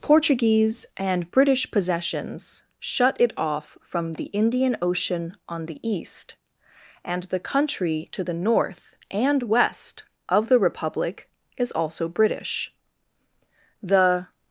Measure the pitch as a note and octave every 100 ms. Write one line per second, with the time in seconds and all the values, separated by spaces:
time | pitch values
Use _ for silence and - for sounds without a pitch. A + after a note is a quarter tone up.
0 | - D#4 D#4 B3 A3+ A3 A3 A3 - -
1 | F#3+ F3+ E3+ B3+ C#4 C4 - G#3+ F3 E3+
2 | - D3+ D#3+ D#3+ - - _ _ - -
3 | B3 B3+ A#3+ - D#3+ D3 - - _ F3
4 | E3 E3 D#3 G#3 A3 B3 C4 A#3 F3+ F3+
5 | - F3 E3+ - - E3+ D#3+ D3 A3+ F#3+
6 | - - - - _ _ _ _ - _
7 | - F3+ F3+ F#3 - C4+ D4 - F3 D#3
8 | - - F3+ E3+ F#3+ A3 - - _ _
9 | _ G3 C4 C#4+ A#3 A3+ F#3+ - - -
10 | - _ - F#3+ A3 B3 F#3 - D#3+ D#3+
11 | E3 G3+ - _ _ - B3 - E3 -
12 | E3 E3+ G#3+ - - - - _ _ _
13 | _ _ _ _ _ _ _ _ F3 G3
14 | F#3 F3+ F3+ _ _